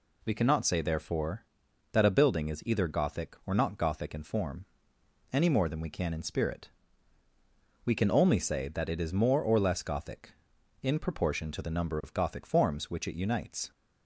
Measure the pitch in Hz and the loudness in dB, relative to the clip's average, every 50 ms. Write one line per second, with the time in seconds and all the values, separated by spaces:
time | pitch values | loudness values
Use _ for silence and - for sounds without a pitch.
0 | _ _ _ _ _ 113 107 - 117 127 151 139 - - 92 82 76 80 80 78 | _ _ _ _ _ -4 0 2 4 4 4 2 2 0 0 2 2 2 0 0
1 | - - 85 80 78 78 92 113 _ _ _ _ _ _ _ _ _ _ - 117 | 0 -2 -2 -2 0 -2 -4 -6 _ _ _ _ _ _ _ _ _ _ 2 4
2 | 104 104 95 127 151 135 90 85 76 78 78 - - 113 113 95 92 78 73 85 | 4 6 6 6 4 4 4 2 -2 -2 -4 -6 -2 -2 0 0 0 0 0 -2
3 | 73 71 - - 80 - - - - - 95 104 - - 101 - 95 78 73 - | -2 -2 -2 -6 -8 -8 -10 -14 -6 -2 0 2 2 0 0 0 0 0 0 -2
4 | 78 76 - 78 76 - - 110 90 71 69 82 95 _ _ _ _ _ _ _ | -6 -8 -8 -10 -8 -4 -4 -4 -4 -4 -6 -10 -12 _ _ _ _ _ _ _
5 | _ _ _ _ _ _ - 139 165 175 147 107 87 78 76 78 80 80 - - | _ _ _ _ _ _ -2 0 2 2 4 2 2 2 0 -4 -6 -8 -4 -4
6 | 92 85 82 80 85 - - 135 113 71 - - - - _ _ _ _ _ _ | -2 -2 -2 -4 -6 -6 -2 -2 -2 -2 -4 -8 -14 -20 _ _ _ _ _ _
7 | _ _ _ _ _ _ _ _ _ _ _ _ _ _ _ _ - 123 113 - | _ _ _ _ _ _ _ _ _ _ _ _ _ _ _ _ -2 -2 0 2
8 | 110 101 90 131 180 190 135 87 - - 78 67 67 71 78 82 80 82 85 82 | 2 4 6 6 6 6 4 2 0 -2 -4 -4 -4 -4 -4 -4 -4 -2 -2 -2
9 | 85 80 87 98 110 127 131 151 - 110 113 110 98 92 85 - - - 76 71 | -2 -2 0 0 2 2 2 0 2 2 2 2 4 2 0 -2 -4 -4 -6 -4
10 | - - - - - - - _ _ _ _ _ _ _ _ _ - 135 147 156 | -6 -8 -14 -14 -16 -20 -20 _ _ _ _ _ _ _ _ _ -4 -2 -2 0
11 | - - - - 92 78 73 - 82 78 71 - 78 80 80 87 87 80 78 78 | -2 -4 -2 0 0 0 0 -2 -6 -6 -6 -6 -6 -2 -2 -2 -2 -2 -2 -4
12 | - - _ 98 90 78 - - - - - 170 147 90 73 73 - - 85 85 | -6 -4 _ -2 -2 -2 -4 -8 -8 0 2 2 2 2 -2 -4 -6 -6 -6 -6
13 | - - - 82 92 104 120 101 65 - - - - - _ _ _ _ _ _ | -6 -6 -4 -4 -2 -2 -2 -4 -6 -8 -10 -12 -12 -12 _ _ _ _ _ _
14 | _ | _